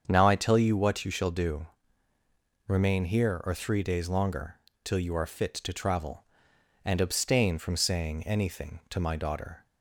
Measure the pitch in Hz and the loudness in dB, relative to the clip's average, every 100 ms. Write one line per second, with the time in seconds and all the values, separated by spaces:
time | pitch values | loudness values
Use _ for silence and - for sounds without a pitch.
0 | - 95 98 101 - 113 113 104 104 98 | 4 6 6 6 4 4 4 4 2 0
1 | 98 - 92 85 85 76 80 _ _ _ | -6 -2 -2 0 -2 -4 -10 _ _ _
2 | _ _ _ _ _ _ - 95 98 95 | _ _ _ _ _ _ -2 2 4 2
3 | 90 113 117 85 95 85 - 104 95 87 | 0 2 0 0 -4 -4 -2 -2 0 -2
4 | 85 92 98 90 80 - _ _ - 95 | 0 0 0 -2 -8 -16 _ _ -4 -2
5 | 87 85 80 - 104 - - 87 101 90 | 0 -2 -4 -4 -6 -4 -8 -4 -2 -2
6 | 78 - _ _ _ _ _ _ - 90 | -4 -12 _ _ _ _ _ _ -2 0
7 | 92 - - 131 104 82 - 85 - 90 | 0 0 2 2 2 0 -4 -2 0 -2
8 | 80 78 85 104 95 - 71 80 _ 95 | -4 -6 -2 -2 -2 -4 -12 -12 _ -4
9 | 82 78 78 76 - - _ _ | -2 -2 -4 -6 -8 -16 _ _